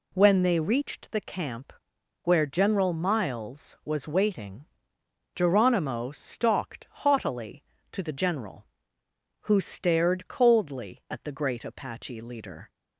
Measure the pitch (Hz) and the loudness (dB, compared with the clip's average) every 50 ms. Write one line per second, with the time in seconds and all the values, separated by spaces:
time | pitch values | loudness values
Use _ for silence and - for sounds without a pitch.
0 | _ _ _ 185 196 202 196 185 180 180 175 165 156 170 233 277 285 - - - | _ _ _ 6 6 6 8 6 4 2 2 0 2 0 0 0 -2 -6 -12 -14
1 | - - - 214 _ - - 190 160 135 117 117 139 - - _ _ _ _ _ | -12 -6 -6 -6 _ -6 -8 -6 -6 -4 -6 -8 -12 -16 -20 _ _ _ _ _
2 | _ _ _ _ _ 170 175 160 156 139 - 185 190 214 214 202 190 185 165 160 | _ _ _ _ _ 2 2 2 2 0 2 2 2 2 2 2 2 0 0 0
3 | 170 190 214 220 196 143 123 117 107 107 135 143 - - - _ _ 151 151 147 | 0 0 0 0 0 -2 -2 -4 -6 -8 -10 -12 -14 -14 -14 _ _ -4 -4 -2
4 | - 156 143 185 202 214 185 - 104 98 95 123 147 _ _ _ _ _ _ _ | -2 0 0 2 2 2 -2 -6 -10 -10 -12 -14 -16 _ _ _ _ _ _ _
5 | _ _ _ _ _ _ _ - 180 175 175 208 233 254 247 196 156 139 123 117 | _ _ _ _ _ _ _ 0 2 4 4 4 4 4 4 2 0 0 -2 -2
6 | 120 131 151 - - - - - - 233 214 156 98 _ - - - _ _ - | -4 -6 -8 -10 -12 -12 -6 0 2 2 2 2 -2 _ -12 -20 -20 _ _ -2
7 | - 285 294 262 - 165 123 123 110 107 120 135 _ _ _ _ _ _ - - | 2 2 2 4 2 -2 -4 -4 -8 -8 -10 -16 _ _ _ _ _ _ -8 -6
8 | 165 160 139 131 185 180 165 143 110 - - - - _ _ _ _ _ _ _ | -4 -4 -2 0 0 0 0 -2 -6 -8 -12 -14 -20 _ _ _ _ _ _ _
9 | _ _ _ _ _ _ _ _ _ - 208 196 - - - - - 180 165 165 | _ _ _ _ _ _ _ _ _ 2 2 2 2 -2 -8 -2 0 2 2 4
10 | 170 175 185 180 - _ - - 254 240 233 220 185 139 139 131 110 92 92 _ | 2 2 0 -2 -6 _ 0 4 6 6 6 6 2 -2 -8 -8 -8 -10 -12 _
11 | _ _ - - _ 151 139 - 147 135 123 117 - 117 _ - - 127 117 113 | _ _ -10 -8 _ -10 -6 -2 -2 -2 -2 -4 -8 -12 _ -10 -10 -10 -10 -8
12 | - - 123 110 113 120 123 113 - 101 82 82 117 _ _ _ _ _ _ | -10 -10 -10 -10 -10 -10 -10 -10 -10 -12 -14 -14 -16 _ _ _ _ _ _